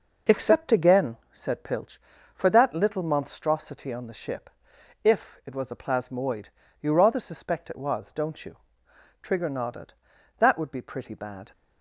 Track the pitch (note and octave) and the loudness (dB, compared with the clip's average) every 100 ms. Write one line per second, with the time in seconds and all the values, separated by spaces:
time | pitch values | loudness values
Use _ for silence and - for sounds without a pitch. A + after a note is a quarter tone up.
0 | _ _ - G#3+ - D#4+ - G#3 E3 F#3+ | _ _ 0 4 4 4 4 4 6 6
1 | C3+ - _ - - A#2+ - A2+ - - | 4 -8 _ -10 -6 -6 -4 -8 -8 -20
2 | _ _ _ _ F#3 G#3 B3+ E3 G#3 G3 | _ _ _ _ 4 6 4 2 -2 -2
3 | E3+ D3 C#3 - D#3 D3+ - - C#3 B2 | -2 -2 -2 -6 -2 -2 -4 -12 -8 -8
4 | A#2+ - - G2+ - _ _ _ - _ | -10 -10 -8 -8 -10 _ _ _ -20 _
5 | G#3+ A3+ - - - C3+ C3 A2+ - B2+ | 2 2 -4 -18 -12 -8 -8 -8 -2 -2
6 | - B2 C3 A2 - _ _ _ D3+ D#3 | -2 -6 -4 -6 -8 _ _ _ 0 6
7 | G#3 A#3 - E3 - E3+ - - C#3+ A2+ | 4 4 -6 -10 -4 -4 -4 -8 -4 -4
8 | G2 - D#3 D#3 - E2+ _ _ _ _ | -4 -6 -6 -6 -16 -18 _ _ _ _
9 | _ _ - F#3 E3 C3+ A#2+ - - _ | _ _ -4 -2 -2 -4 -6 -8 -18 _
10 | _ _ _ _ B3 - D#3 C3 - C3+ | _ _ _ _ 2 2 -6 -8 -8 -10
11 | - A2 G#2 G2 G#2 _ _ _ | -10 -10 -10 -10 -16 _ _ _